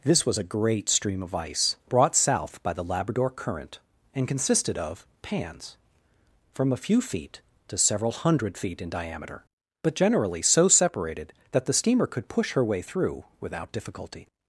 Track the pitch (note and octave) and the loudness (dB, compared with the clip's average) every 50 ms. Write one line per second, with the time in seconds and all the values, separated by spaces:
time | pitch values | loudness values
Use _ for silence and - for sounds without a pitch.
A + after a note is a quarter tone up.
0 | _ C3 C3 - - B2 G#2+ G#2+ F#2+ F2+ - G#2+ G#2+ A2+ A2 G#2 - - - - | _ 4 4 4 4 2 0 0 -4 -4 -2 0 2 2 0 0 0 0 0 0
1 | - G#2+ G2 F#2+ F#2+ F2 F#2 E2+ D#2+ D#2 D2 - - - - _ _ _ B2+ B2 | 0 0 -2 -2 -6 -4 -6 -6 -6 -4 -2 -2 -2 -2 -2 _ _ _ 6 6
2 | C3+ E3 - - - D3 C3 F#2 D2+ - - - _ F2 E2+ - F2 F2 F#2 F2+ | 6 6 4 2 2 4 2 0 -2 -6 -12 -6 _ -6 -4 -4 -4 -4 -4 -4
3 | G2 G#2+ A2+ B2 B2+ C3 B2+ - - B2 F#2 D2+ C2 - - - _ _ _ _ | -4 -2 -2 -2 -2 -2 -4 -6 -8 -6 -6 -8 -10 -14 -18 -20 _ _ _ _
4 | _ _ _ C#3 C3 B2+ C3+ C3 - - A#3+ - - - F#2+ E2+ E2 D2+ E2+ - | _ _ _ -4 -2 -2 -2 -2 0 2 2 2 2 -2 -4 -4 -4 -6 -8 -10
5 | - _ _ _ - - G#3+ F3 F2+ E2 - - - - - _ _ _ _ _ | -14 _ _ _ -10 -6 -6 -6 -6 -8 -10 -14 -18 -18 -18 _ _ _ _ _
6 | _ _ _ _ _ _ _ _ _ _ _ - C3+ C3+ B2+ - - - G#3 B3 | _ _ _ _ _ _ _ _ _ _ _ 0 0 0 0 -2 0 2 2 2
7 | - - - F2 D2 - - - _ _ _ _ _ - G#2 G2 - - A2 G2+ | 2 -2 -6 -8 -8 -10 -18 -20 _ _ _ _ _ -8 -2 0 2 2 2 2
8 | A2 A#2 - - - E3 E3+ C#3 A2 G2+ - - - F#2+ F2 - F#2 E2+ F2+ F2 | 0 -2 -2 0 2 4 4 4 2 -2 -4 -4 -6 -6 -6 -6 -8 -6 -6 -6
9 | E2+ E2 D#2+ D#2 - - - - _ _ _ _ _ _ _ _ - D#3+ D3+ - | -6 -6 -8 -10 -10 -12 -14 -16 _ _ _ _ _ _ _ _ -2 -2 2 2
10 | F3+ G#3 A#3+ F3+ A2 F#2 E2+ E2 D#2 - - D#3+ F3 F#3+ - - F2+ F2 - G#2+ | 2 4 4 2 2 0 -2 0 2 4 6 6 6 8 6 6 4 2 0 -2
11 | F2 D#2+ D#2+ D#2 D#2 - _ _ _ _ - C3 - - C3+ - - A3 B3+ A#3+ | -4 -4 -6 -8 -12 -14 _ _ _ _ -2 0 0 2 0 2 2 4 4 4
12 | D#3+ - - B2 - _ - A#3 G#3+ - - C#3 B2 G#2+ G#2 F2+ F2+ - - F#3 | 2 0 -2 -8 -8 _ -2 -2 -2 0 0 2 2 2 0 -2 -4 -4 -2 -2
13 | D#3+ F#2 C#2 C2 - _ _ _ - - F2+ E2 E2+ - - G#2+ - - - - | -2 -2 -2 -6 -12 _ _ _ -10 -8 -8 -8 -10 -8 -8 -8 -8 -8 -12 -12
14 | F#2 - - D#2+ D2+ _ _ _ _ | -14 -12 -14 -18 -18 _ _ _ _